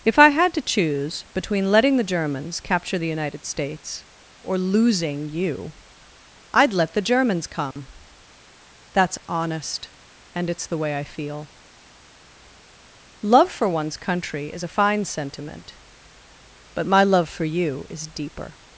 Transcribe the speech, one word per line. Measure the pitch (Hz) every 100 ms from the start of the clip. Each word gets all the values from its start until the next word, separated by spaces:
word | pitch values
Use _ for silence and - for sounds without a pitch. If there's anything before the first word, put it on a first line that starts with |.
If | 320 -
I | 294
had | 285 359
to | -
choose | - - 165 143 143 - -
between | 180 - 202 196
letting | 208 269 262
the |
Germans | 190 180 151 139 160 170
capture | - 180 - 180
the | 165
United | 156 147 147
States, | - - 143 156 - - - - - -
or | - 185
losing | 185 202 240 190 160 143 151
you, | 156 185 117 92 - - - - - - - -
I'd | 220 277
let | 190 160
the | 214
Germans | 190 247 262 175
come! | - - 139 143 135 - - - - - - - - - -
That's | 196 180 - -
honest, | 170 165 160 - - - - - - -
and | 175 175
it's | 170
the | - 160
way | 151 143
I |
feel. | 147 - 147 147 151 - - - - - - - - - - - - - - - - -
Love | 208 247 370
for | - 214
one's | 160 151 -
country | - 180 - 147 147
is | 170
a | 170
fine | - 202 208
sentiment, | 202 - 139 - 147 - - - - - - - - - - - -
but | - 165
my | 190
love | 196 185 160
for | -
you | 160 165 165 127 -
is | 160 156
deeper. | 156 147 - - - -